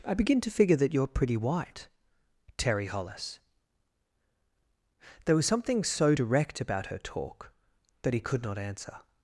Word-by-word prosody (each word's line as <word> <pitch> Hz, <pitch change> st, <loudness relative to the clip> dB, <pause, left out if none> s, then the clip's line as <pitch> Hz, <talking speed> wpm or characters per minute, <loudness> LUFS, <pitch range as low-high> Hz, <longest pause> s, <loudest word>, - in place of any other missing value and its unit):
I -, -, -2 dB
begin 250 Hz, +2 st, +3 dB
to 230 Hz, -1 st, -4 dB
figure 210 Hz, -5 st, +6 dB
that 140 Hz, -1 st, +2 dB
you're 135 Hz, -1 st, +2 dB
pretty 130 Hz, -3 st, 0 dB
white, 125 Hz, +10 st, -4 dB, 0.7 s
Terry 100 Hz, -1 st, 0 dB
Hollis." 95 Hz, -2 st, -8 dB, 1.9 s
There 160 Hz, -, +5 dB
was 155 Hz, -2 st, +3 dB
something 235 Hz, 0 st, +1 dB
so 150 Hz, -3 st, +4 dB
direct 140 Hz, +1 st, +2 dB
about 95 Hz, -6 st, -4 dB
her -, -, -8 dB
talk -, -, -10 dB, 0.5 s
that 130 Hz, -, 0 dB
he 115 Hz, -, 0 dB
could 130 Hz, +2 st, -3 dB
not 100 Hz, -3 st, -6 dB
answer. 100 Hz, 0 st, -9 dB
135 Hz, 150 wpm, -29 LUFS, 110-175 Hz, 1.9 s, figure